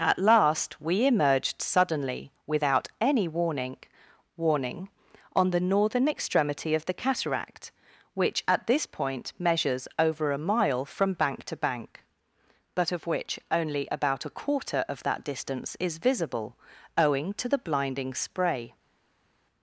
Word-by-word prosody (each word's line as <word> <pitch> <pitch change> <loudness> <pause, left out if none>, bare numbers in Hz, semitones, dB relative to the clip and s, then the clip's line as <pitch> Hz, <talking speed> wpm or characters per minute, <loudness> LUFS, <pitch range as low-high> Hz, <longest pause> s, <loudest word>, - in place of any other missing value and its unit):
At - - +4
last 195 -6 +4
we 180 +10 +2
emerged 145 - +3
suddenly, 150 -7 +1 0.2
without 150 -3 +2
any 235 -5 +3
warning 155 -6 -2 0.6
warning, 160 +1 -1 0.5
on 185 0 +4
the 175 - +2
northern 210 +8 +3
extremity 150 - 0
of 155 0 0
the 185 - -1
cataract, 260 +6 -3 0.4
which - - +1
at - - +3
this 265 +7 +2
point 135 -2 -4
measures 165 -7 +1
over 160 -2 +2
a 140 - -1
mile 150 - +1
from 195 +6 0
bank 155 -5 -1
to - - -7
bank, - - -4 0.7
but 180 -1 +1
of 175 -2 -4
which 170 - -2
only 155 -4 0
about 135 -2 0
a - - -7
quarter 285 -1 -2
of - - -6
that - - -1
distance 135 -2 -5
is 175 -3 -2
visible, 165 - -1 0.4
owing 150 +2 +3
to 245 - -3
the 280 +3 +1
blinding 135 - -2
spray. 165 -11 -2
160 Hz, 140 wpm, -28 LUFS, 140-185 Hz, 0.7 s, At